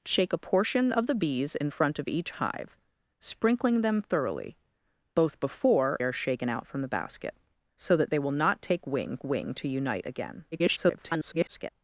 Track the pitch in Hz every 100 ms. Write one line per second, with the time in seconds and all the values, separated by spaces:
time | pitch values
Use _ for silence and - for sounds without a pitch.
0 | - - 185 165 - 185 214 247 254 240
1 | 240 247 160 127 143 - 147 - 147 151
2 | 143 165 - - 113 - - _ _ _
3 | _ _ - - 226 240 247 233 220 214
4 | - 165 120 73 50 - _ _ _ _
5 | _ - 160 - 139 - 269 180 131 -
6 | 127 123 - 127 123 117 - 139 131 92
7 | - - - _ _ _ _ _ - 170
8 | - 151 139 143 165 - - 180 - 131
9 | 78 131 135 123 - 131 143 131 135 98
10 | - - 71 - - 165 170 - 180 -
11 | - 160 - 165 - - - _